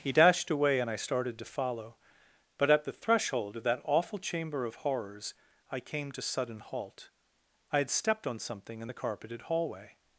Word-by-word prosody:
He 135 - 0
dashed 175 +6 +8
away 145 -4 +4
and 120 -2 0
I 110 - -2
started 125 +3 -1
to 115 - -9
follow, 115 -5 -4 0.6
but 140 +1 +5
at 150 0 +6
the - - -3
threshold 130 - +1
of 115 - -8
that 120 +1 +2
awful 170 +8 +2
chamber 165 -8 -3
of 115 0 -6
horrors 105 -8 -3 0.4
I - - -3
came 145 -2 -5
to - - -6
sudden 120 -4 -1
halt. - - -9 0.6
I 145 - +4
had 145 -2 +2
stepped 220 0 +3
on 115 - -3
something 115 0 -7
in 115 - -8
the 125 - -8
carpeted 115 +2 -6
hallway. 165 -1 -3
130 Hz, 190 wpm, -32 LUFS, 115-150 Hz, 0.6 s, dashed